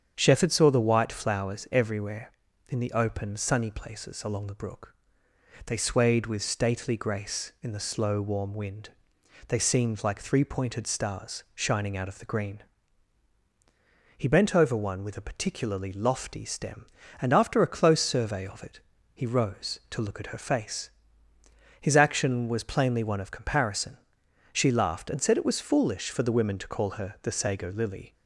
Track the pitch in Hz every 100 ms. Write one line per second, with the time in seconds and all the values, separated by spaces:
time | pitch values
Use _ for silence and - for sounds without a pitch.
0 | _ - - 135 170 - 151 131 110 113
1 | 113 - 117 101 98 98 - 127 113 107
2 | 104 107 123 _ _ _ _ 127 120 113
3 | 113 - 107 104 - 131 113 - - 110
4 | - - 110 101 101 98 98 - - _
5 | _ _ _ _ _ - - 117 - 127
6 | 117 117 113 104 - - 120 120 - 117
7 | 110 101 101 - - _ 120 104 - -
8 | 107 104 101 101 98 104 101 101 - _
9 | _ _ _ - - 120 - 127 117 107
10 | 107 98 - 139 139 - 127 117 104 -
11 | 104 95 - - - - - 107 101 98
12 | 95 - - 113 104 104 - _ _ _
13 | _ _ _ _ _ _ _ _ _ _
14 | _ _ 131 151 214 180 147 117 101 95
15 | 101 107 - - 196 - 117 95 95 98
16 | 117 127 - 107 104 - 98 - - _
17 | - - 127 156 226 240 175 - 170 160
18 | - 135 110 98 95 - - - _ _
19 | _ - 123 123 107 95 - - _ -
20 | 107 - - - - 131 107 - - _
21 | _ _ _ _ _ _ _ _ - 147
22 | 147 - 139 123 120 117 - - 131 117
23 | 110 101 95 - - 151 117 98 - -
24 | _ _ _ _ _ - 143 117 95 82
25 | - 143 - 311 302 - - 294 202 92
26 | - - 120 117 107 98 - - 101 -
27 | 95 - - - 104 98 90 98 113 92
28 | - _